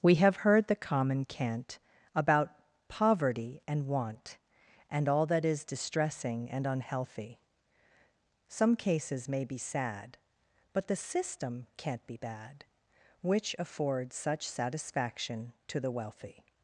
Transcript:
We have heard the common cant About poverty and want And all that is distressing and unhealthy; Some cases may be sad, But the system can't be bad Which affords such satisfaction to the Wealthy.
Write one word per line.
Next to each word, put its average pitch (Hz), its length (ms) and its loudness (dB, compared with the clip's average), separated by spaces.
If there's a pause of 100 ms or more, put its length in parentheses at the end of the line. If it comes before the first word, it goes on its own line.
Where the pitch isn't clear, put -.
We 180 120 10
have 190 220 6
heard 208 300 6
the 208 80 4
common 135 500 0
cant 120 540 -4 (360)
About 151 340 4 (380)
poverty 135 800 0
and 147 200 -2
want 120 500 -4 (520)
And 147 180 0
all 147 200 4
that 160 180 2
is 156 180 0
distressing 131 880 -4
and 131 160 -2
unhealthy; 127 720 -4 (1080)
Some 233 300 2
cases 151 500 -2
may 135 160 -2
be 127 140 -6
sad, 117 600 -4 (540)
But - 160 -2
the 196 80 0
system 127 800 -6
can't 127 320 -6
be 117 80 -10
bad 113 480 -10 (560)
Which 196 400 0
affords 135 560 -4
such - 320 -4
satisfaction 120 1040 -4 (160)
to 139 140 -4
the 127 100 -2
Wealthy. 110 540 -10 (180)